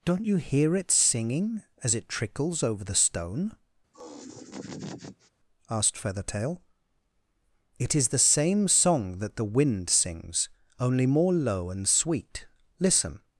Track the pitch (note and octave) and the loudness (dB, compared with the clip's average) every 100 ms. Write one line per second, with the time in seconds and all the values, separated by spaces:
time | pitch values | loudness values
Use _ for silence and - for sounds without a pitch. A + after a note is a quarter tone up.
0 | - F#3 A3 G3 - D#3 D#3 F#3+ F3+ - | 0 0 2 0 2 2 4 2 2 4
1 | - B2 A2+ C#3 G#3+ A3 - _ A#2+ A2+ | 4 2 -2 -2 -2 -4 -10 _ -2 -2
2 | - - A2 - D3+ E3+ B2 G2+ G2+ F#2+ | -2 -4 -4 -2 -2 0 0 -2 -2 2
3 | - F#2 E2+ A#2 G#3 - _ _ _ - | 2 0 -4 -4 -4 -6 _ _ _ -20
4 | D#3+ D3 - - - - - - - - | -18 -16 -16 -16 -14 -12 -12 -10 -10 -10
5 | - - _ _ _ _ _ A2+ - - | -14 -18 _ _ _ _ _ -2 -2 -2
6 | G#2+ F#2+ - G#2 A#2+ F3+ _ _ _ _ | -6 -4 -6 -4 -4 -6 _ _ _ _
7 | _ _ _ _ _ _ _ _ A#2 D3+ | _ _ _ _ _ _ _ _ 0 0
8 | B2+ D#3 - - D#3 G3+ G3 - F3+ D#3+ | 2 2 4 4 2 2 2 4 4 2
9 | F#2+ F2+ G#2 - A2 A#2 D3 G2+ F2 - | 0 -6 -8 -4 0 2 2 2 2 2
10 | F#2 E2 D#2+ - - - _ _ B2+ B2+ | 2 -6 -6 -6 -6 -10 _ _ 0 2
11 | C3 C#3+ F3+ F3 B2+ F#2+ F2+ F#2+ G2 - | 4 4 4 2 0 -2 -4 -4 0 0
12 | D#3+ D3+ - - - _ _ _ F#3 - | 0 -2 -4 -16 -16 _ _ _ 2 2
13 | F2+ - _ | 0 -10 _